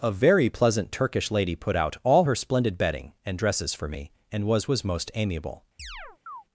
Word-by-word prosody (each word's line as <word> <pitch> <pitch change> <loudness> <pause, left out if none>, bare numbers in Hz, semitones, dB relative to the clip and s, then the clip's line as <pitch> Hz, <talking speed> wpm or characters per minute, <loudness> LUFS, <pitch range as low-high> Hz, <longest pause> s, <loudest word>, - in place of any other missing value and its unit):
A 115 - +1
very 115 - +5
pleasant 110 -5 +1
Turkish 130 -3 -1
lady 100 -5 0
put - - -3
out - - -1
all 155 +9 +7
her 135 -8 +1
splendid 120 -5 -1
bedding - - -3
and 95 -2 -5
dresses - - 0
for - - -7
me, 75 +1 -11 0.2
and 105 -1 -4
was 110 +2 0
was 130 -7 0
most 85 -4 -4
amiable. 100 -9 -5
105 Hz, 185 wpm, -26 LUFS, 90-120 Hz, 0.2 s, all